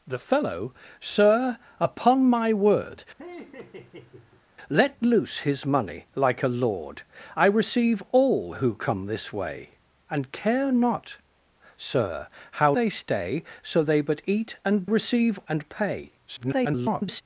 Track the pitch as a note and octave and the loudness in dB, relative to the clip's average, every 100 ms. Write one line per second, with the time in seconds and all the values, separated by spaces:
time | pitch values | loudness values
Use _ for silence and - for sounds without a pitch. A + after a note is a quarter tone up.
0 | - B2+ - C4+ G#3 F2 A#2+ - - - | -8 -10 0 0 0 -6 -8 -12 -20 -10
1 | - - G#3 A3+ B3+ A#3 - _ E3+ - | -4 4 6 6 0 -6 -16 _ -4 2
2 | A#3+ C4 B3+ A#3+ A3+ G#3+ G#3 D#3+ - - | 4 6 4 4 2 2 4 4 0 -14
3 | - - F4 F4 - C4 - F#3+ - E3+ | -20 -18 -16 -14 -16 -18 -18 -20 -20 -20
4 | - - _ _ _ - - D#3+ C4+ - | -20 -20 _ _ _ -20 -2 2 2 2
5 | A#3 A3+ - - C#3+ C#3 C3+ C#3 G2+ E2 | 2 2 2 -4 -4 -2 0 0 0 -10
6 | - - C3+ A#2+ C3 A#2+ B2 F#2+ C#2+ C#2+ | -10 0 0 2 -2 0 -2 -2 -8 -14
7 | - - - - F#3 G#3+ - A#3+ A#3 A3 | -18 -20 -14 2 2 4 0 0 2 0
8 | - B3+ C4+ D3 F2 F#2 B2+ G2+ - G2+ | 2 2 4 0 -2 -2 -2 -2 -4 -4
9 | G2 G#2+ - G#2 F2 C2+ - _ _ _ | -4 -8 -8 -6 -6 -8 -14 _ _ _
10 | _ D3+ C3 - G#3 B3 C#4 B3 A#3+ F#3+ | _ -6 -6 -4 -2 -2 0 2 2 0
11 | - - _ _ _ _ - _ - C#3 | -8 -20 _ _ _ _ -20 _ -2 0
12 | G2 D2+ D#2 - - - D3 C#3+ A#3 - | 0 -4 -10 -18 -18 2 2 4 0 -4
13 | - G#2+ F2+ D3 - - - F3 D3+ D3+ | -4 -4 -2 -6 -8 -18 -2 0 2 0
14 | D3 D3+ - G#3 A3 - G3 G#3 F3+ A3 | 0 -4 -2 -2 -2 -6 -2 0 0 -2
15 | - A#3+ A#3 G3 - D#3+ - - G3+ C3 | 0 0 0 -2 -4 -6 -6 -6 -4 -4
16 | D3 _ - - B2 C4 A#3+ B2+ A#2 A2+ | -10 _ -18 -8 -4 -2 0 -2 -2 -4
17 | F#3+ - | -6 -8